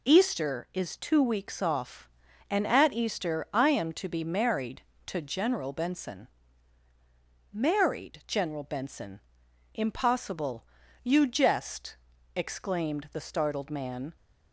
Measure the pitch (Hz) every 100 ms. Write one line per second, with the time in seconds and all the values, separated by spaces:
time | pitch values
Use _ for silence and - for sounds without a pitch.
0 | - 320 381 - 151 127 - 190 175 -
1 | - 311 247 214 - - 180 143 123 -
2 | - _ _ - _ 202 208 262 294 233
3 | 226 - 175 160 - 214 285 269 165 165
4 | 185 165 165 180 240 165 123 131 _ _
5 | - 180 143 185 226 226 135 139 175 180
6 | - 95 113 _ _ _ _ _ _ _
7 | _ _ _ _ _ 202 269 415 339 98
8 | 95 - - 220 165 151 143 143 135 -
9 | 101 98 _ _ _ _ _ - 220 -
10 | 247 247 - 165 143 117 _ _ - -
11 | - 285 269 - 254 131 - - - -
12 | _ _ _ 185 175 - - 180 160 147
13 | 147 151 - 175 151 143 139 147 127 123
14 | 143 - _ _ _